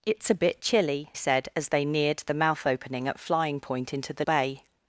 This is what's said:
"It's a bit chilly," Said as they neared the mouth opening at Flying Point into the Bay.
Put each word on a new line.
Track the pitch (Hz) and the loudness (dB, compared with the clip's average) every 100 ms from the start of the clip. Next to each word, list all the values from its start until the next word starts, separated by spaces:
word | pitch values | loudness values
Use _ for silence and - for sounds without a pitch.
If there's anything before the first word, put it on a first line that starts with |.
"It's | - - - | -2 -4 0
a | |
bit | 196 175 - | 2 2 0
chilly," | - 233 160 143 156 | 2 2 2 -2 -6
Said | - - 131 - - | -6 0 0 0 -6
as | 143 | 0
they | 147 143 | 0 2
neared | 151 147 151 - | 2 2 0 -2
the | |
mouth | 147 156 151 139 | 2 2 2 0
opening | 131 131 127 135 | -2 -4 -4 -4
at | - | -4
Flying | - 160 156 143 | -2 0 0 -4
Point | - 127 127 | -4 -4 -4
into | 139 - | -6 -6
the | 143 | -4
Bay. | 156 156 135 139 _ _ | 2 2 0 -4 _ _